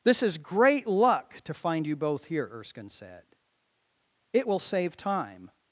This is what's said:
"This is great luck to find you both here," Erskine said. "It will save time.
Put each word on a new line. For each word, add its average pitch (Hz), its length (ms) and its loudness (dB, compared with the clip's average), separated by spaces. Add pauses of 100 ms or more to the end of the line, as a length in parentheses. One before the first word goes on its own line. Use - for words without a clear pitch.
"This 247 200 4
is 185 140 0
great 240 500 2
luck 202 540 2
to - 120 -10
find 160 320 -2
you 151 100 -2
both 147 300 -4
here," 151 260 -4
Erskine 110 380 -16
said. 90 360 -18 (1080)
"It 240 160 2
will 196 140 0
save 180 360 -2
time. 101 560 -6 (200)